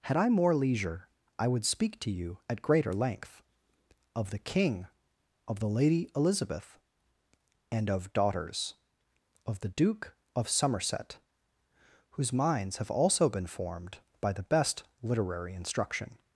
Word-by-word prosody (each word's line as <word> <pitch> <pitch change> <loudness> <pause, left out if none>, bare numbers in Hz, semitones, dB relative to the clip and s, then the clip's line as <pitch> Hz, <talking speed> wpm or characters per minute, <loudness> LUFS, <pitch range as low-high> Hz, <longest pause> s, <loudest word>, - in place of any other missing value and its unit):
Had 135 - +1
I 220 +7 +5
more 175 -7 +6
leisure, 110 - 0 0.3
I 115 - +1
would 120 -3 +1
speak 220 - +1
to 110 - -2
you 90 -1 -7
at 115 -3 -3
greater 150 -9 +4
length 125 +5 -3 0.7
of 115 -4 -3
the 105 - -6
king, 125 - 0 0.6
of 110 -3 -4
the 110 0 -1
lady 150 +10 +3
Elizabeth, 180 +7 0 0.9
and 110 -3 -1
of 95 0 -2
daughters 100 -3 0 0.7
of 110 -4 -5
the 105 - -5
duke 175 - +1 0.2
of 120 -3 -1
Somerset, 125 -10 +1 0.9
whose 135 -4 -1
minds 125 - +1
have 110 - -6
also 180 -3 +5
been 95 -6 -4
formed 90 +2 -8 0.2
by 100 -2 0
the 100 0 -7
best 155 +8 +2 0.2
literary 95 -7 -2
instruction. 90 -1 -3
115 Hz, 140 wpm, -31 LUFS, 95-150 Hz, 0.9 s, more